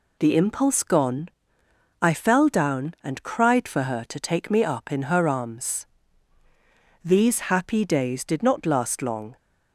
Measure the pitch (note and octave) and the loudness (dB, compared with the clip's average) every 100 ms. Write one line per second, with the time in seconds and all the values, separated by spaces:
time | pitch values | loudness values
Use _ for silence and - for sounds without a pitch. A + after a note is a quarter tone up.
0 | _ _ D#3 D#3 G3+ - C#4 - - E3 | _ _ 2 4 0 0 0 0 0 2
1 | B2+ B2+ E3+ _ _ _ _ _ _ _ | 2 -2 -8 _ _ _ _ _ _ _
2 | E3+ D#3+ - B3+ D4+ F#3 C#3+ C3 C#3+ - | 0 0 2 4 4 2 0 -2 -6 -8
3 | D3 C3+ - - A#3 B3 - D3 C3 A#2+ | -10 -10 -10 0 2 2 0 -4 -2 -4
4 | A2+ - - E3+ - G#3+ E3+ B2 - C#3 | -6 -12 -4 -4 0 0 0 -4 -6 -6
5 | C3 F3+ E3 C3 A#2 A2+ - - - _ | 0 0 2 0 -4 -8 -8 -8 -10 _
6 | _ _ _ _ _ _ _ _ _ _ | _ _ _ _ _ _ _ _ _ _
7 | E3 F#3+ A#3 - - F#3 - A3 G3+ D3+ | 2 4 4 0 -2 -2 0 -2 0 0
8 | B2+ B2+ - D#3 E3 - E3 C#3 A#2+ - | 0 -6 -4 0 0 0 0 0 0 -4
9 | B2+ A2 A2 - _ _ _ | -4 -6 -10 -18 _ _ _